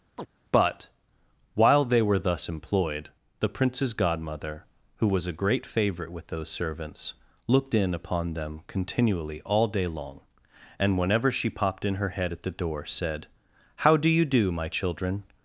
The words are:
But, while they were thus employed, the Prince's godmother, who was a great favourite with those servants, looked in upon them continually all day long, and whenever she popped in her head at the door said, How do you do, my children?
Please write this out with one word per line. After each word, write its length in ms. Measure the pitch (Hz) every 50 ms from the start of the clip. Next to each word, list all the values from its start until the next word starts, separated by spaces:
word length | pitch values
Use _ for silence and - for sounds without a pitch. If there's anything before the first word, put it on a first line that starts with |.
| _ _ _ - 160 _ _ _ _ _
But, 380 | - 117 92 87 - - - - _ _ _ _ _ _ _ _ _ _ _ _ _
while 300 | 107 110 120 139 147 143
they 180 | 120 123 117
were 180 | 110 104 101 95
thus 280 | 87 95 87 82 -
employed, 640 | - 85 78 - - 104 98 90 80 73 76 76 - _ _ _ _ _ _
the 100 | - 101
Prince's 440 | - - 131 127 123 - 139 123 -
godmother, 680 | - 95 87 82 82 82 78 78 76 - 78 76 76 - _ _ _ _ _ _
who 120 | _ 113
was 180 | 101 98 92 82
a 60 | 90
great 340 | 82 - 101 98 120 - -
favourite 460 | - - 117 107 101 90 82 85 -
with 160 | 87 82 -
those 220 | - 85 80 78 -
servants, 640 | - - 87 82 78 78 80 78 - - - - - _ _ _ _ _ _
looked 260 | - 123 135 135 - -
in 200 | 107 98 90 90
upon 400 | 85 - - 90 85 85 85 80
them 280 | 80 78 78 78 78 -
continually 720 | - - 98 90 - - - 120 113 98 87 80 76 78 78
all 260 | - - 104 107 117
day 200 | 107 98 101 92
long, 340 | 87 80 78 71 69 69 - _ _ _ _ _ _ _ - - - - _
and 180 | 98 101 95
whenever 340 | 92 90 90 104 113 120 135
she 180 | 113 - - 113
popped 340 | - - 104 98 92 - -
in 120 | 101 98
her 140 | 95 101 92
head 240 | - 98 92 87
at 120 | 85 - -
the 80 | 95
door 340 | 85 - 90 82 78 73 73
said, 420 | - - - 87 82 78 78 - - _ _ _ _ _ _ _ _ _
How 180 | - - 151 160
do 140 | 151 139 165
you 160 | 160 165 165
do, 260 | 139 131 123 104 92
my 160 | 85 82 80
children? 580 | 80 - - - 90 82 - 95 92 95 101 104 _ _ _